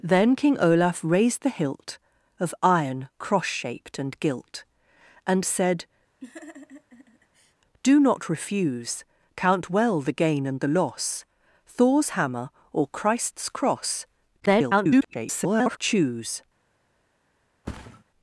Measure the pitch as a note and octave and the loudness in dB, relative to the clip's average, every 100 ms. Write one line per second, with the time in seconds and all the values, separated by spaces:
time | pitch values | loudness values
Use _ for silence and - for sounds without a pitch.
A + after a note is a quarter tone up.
0 | E3+ F#3 A3 C4 D4 C#4 E3+ E3+ F3 E3+ | 2 4 4 4 2 4 4 4 4 0
1 | D#3+ F3+ A#3+ - C#4 - C#3+ - - - | 0 2 2 0 -4 -2 -4 -4 -14 -20
2 | _ _ _ _ E3+ - F#3 F3 C#3 C3 | _ _ _ _ -6 2 4 4 2 -6
3 | C3+ _ - G3 - - B2+ B2 - - | -10 _ -2 0 0 -6 -8 -10 -12 -8
4 | C#3 - D#3 B2 - - - _ _ _ | -8 -2 -2 -4 -10 -20 -20 _ _ _
5 | - - - F#3+ F#3+ - F3+ F3 - _ | -20 -10 0 0 0 0 0 -2 -6 _
6 | _ _ B3 D#4+ D4+ C#4 C4+ C#4+ _ B3 | _ _ -20 -18 -20 -20 -20 -20 _ -20
7 | - _ _ _ _ _ _ _ B3+ D4 | -20 _ _ _ _ _ _ _ 4 6
8 | C4+ - - D#3+ - G3+ E3 A#2+ A#2 - | 6 2 -2 -6 -4 -2 -2 -2 -8 -10
9 | - _ _ - F#3 F#3+ E3+ F#3+ A#3+ E3+ | -12 _ _ -2 0 0 0 0 2 0
10 | C3+ B2+ D#3+ C#3+ C3+ C3 C#3+ E3+ D3 - | -2 0 0 0 -2 -4 0 0 -2 -4
11 | - - - _ _ _ _ - B3 C#4+ | -8 -8 -14 _ _ _ _ 0 2 4
12 | D4+ - C#3+ B2 C3 _ _ - C#3+ - | 0 -2 -4 -4 -10 _ _ -4 -4 -2
13 | G#3 A#3 - - - - B3+ D3 - - | -2 0 -4 -8 -12 -4 -2 -2 -6 -10
14 | - _ _ _ - G3+ B2+ G3 F#3 C3 | -12 _ _ _ 0 2 2 2 4 2
15 | - A#2+ A#2 - F3 A3 B3 - - G#3 | 2 -8 -8 -4 -2 0 -2 -2 -2 0
16 | C#3 A#2 A2+ - _ _ _ _ _ _ | 0 -2 -10 -12 _ _ _ _ _ _
17 | _ _ _ _ _ _ - - - - | _ _ _ _ _ _ -14 -14 -18 -20
18 | _ _ | _ _